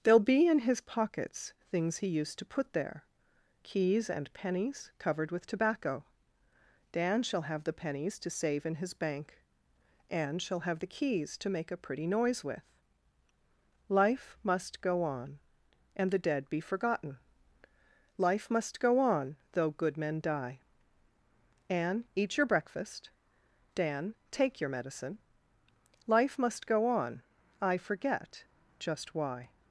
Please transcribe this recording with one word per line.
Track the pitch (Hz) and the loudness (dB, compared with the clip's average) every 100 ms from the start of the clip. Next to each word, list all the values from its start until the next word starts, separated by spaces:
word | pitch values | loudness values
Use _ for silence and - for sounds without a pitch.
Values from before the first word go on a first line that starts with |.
There'll | 226 226 | 10 8
be | 214 269 339 | 8 6 8
in | 302 | 6
his | 226 247 | 4 0
pockets | - - 220 - - - - _ _ | -2 -2 -2 -2 -6 -8 -16 _ _
Things | 180 165 - | 0 0 -2
he | 196 | -2
used | 160 151 - | -2 -2 -6
to | |
put | - - 269 | -6 -4 -2
there, | 165 135 156 _ _ _ _ _ _ | -2 -4 -8 _ _ _ _ _ _
Keys | - 196 185 214 214 | -6 0 2 2 0
and | 170 143 | -4 -6
pennies | - 190 180 233 277 - _ | -8 -4 -2 -2 -6 -16 _
Covered | - 156 156 | -2 0 -2
with | 175 | -4
tobacco; | - 202 220 214 143 135 - _ _ _ _ _ _ _ _ | -6 0 0 0 -4 -6 -10 _ _ _ _ _ _ _ _
Dan | 170 175 220 | -2 0 0
shall | 240 185 | 0 -2
have | 151 156 | -2 -4
the | 156 | -4
pennies | 156 160 139 165 - | -4 -6 -2 -4 -4
To | 170 | -8
save | - 160 147 | -2 0 0
in | 165 156 | -2 -4
his | 180 | -6
bank; | - 160 143 147 - _ _ _ _ _ _ _ | -4 -4 -4 -10 -18 _ _ _ _ _ _ _
Anne | 170 143 170 | -2 -2 -4
shall | - 180 | -4 -4
have | 170 165 | -2 -4
the | 175 | -6
keys | - 277 202 147 - | -2 0 0 -2 -6
To | 196 | -4
make | 180 165 | -4 -4
a | 175 | -10
pretty | - 135 165 | -6 -4 0
noise | 214 240 247 | 2 2 0
with. | 143 117 _ _ _ _ _ _ _ _ _ _ _ _ _ | -6 -8 _ _ _ _ _ _ _ _ _ _ _ _ _
Life | 196 202 262 - - | 4 4 2 -6 -6
must | 202 185 - - | 0 0 -2 -6
go | 180 180 | -2 0
on, | 165 131 131 143 _ _ _ _ _ - | 0 -4 -8 -14 _ _ _ _ _ -4
And | 190 | 0
the | 190 | 0
dead | 175 143 139 | 0 0 -2
be | 151 | -6
forgotten; | - 190 233 233 147 135 _ _ _ _ - _ _ _ _ - | -4 -2 0 -2 -6 -12 _ _ _ _ -20 _ _ _ _ 0
Life | 180 202 - | 2 2 0
must | 226 - - | -2 -2 0
go | 240 247 | 4 4
on, | 262 165 135 156 _ | 4 2 0 -10 _
Though | 180 160 | 0 0
good | 151 160 147 | 0 -2 0
men | 151 160 | -4 -2
die; | 160 147 127 131 _ _ _ _ _ _ _ _ _ _ _ | -2 -2 -4 -10 _ _ _ _ _ _ _ _ _ _ _
Anne, | 180 170 214 - | 0 2 -2 -2
eat | - 202 - | -2 0 2
your | |
breakfast; | 285 175 - - 214 - - _ _ _ _ _ _ | 4 2 2 -10 -8 -12 -18 _ _ _ _ _ _
Dan, | - 160 143 180 - _ | -2 -2 -2 -6 -10 _
take | - 269 - | 0 0 0
your | 139 | -4
medicine; | 131 127 - 127 208 _ _ _ _ _ _ _ _ - | -4 -6 -10 -10 -10 _ _ _ _ _ _ _ _ 2
Life | 220 269 - | 4 4 0
must | 240 - - | -2 -2 0
go | 220 233 | 2 2
on; | 233 120 120 _ _ _ _ | 0 -2 -6 _ _ _ _
I | 196 180 | 0 0
forget | - 202 277 190 - - - _ _ _ | -2 -4 0 -2 -4 -20 -20 _ _ _
just | - 156 - | -6 -6 -6
why. | 160 143 123 123 _ _ | -4 -4 -4 -12 _ _